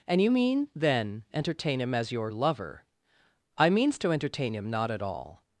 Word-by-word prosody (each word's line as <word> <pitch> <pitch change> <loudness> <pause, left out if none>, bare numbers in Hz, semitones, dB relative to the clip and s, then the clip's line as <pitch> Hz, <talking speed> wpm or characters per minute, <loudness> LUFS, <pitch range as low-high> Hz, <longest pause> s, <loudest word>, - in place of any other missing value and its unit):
"And 180 +1 +4
you 215 +4 +5
mean, 255 +3 +3
then, 115 -9 0
entertain 155 -3 -2
him 125 0 -2
as 115 -1 -1
your 110 -2 -4
lover?" 140 +8 -2 0.7
"I 155 +2 +7
means 250 +10 +3
to 190 -5 +1
entertain 145 -5 -2
him 105 0 -6
not 115 0 -1
at 105 -2 -5
all. 95 -2 -8
140 Hz, 180 wpm, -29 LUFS, 115-175 Hz, 0.7 s, I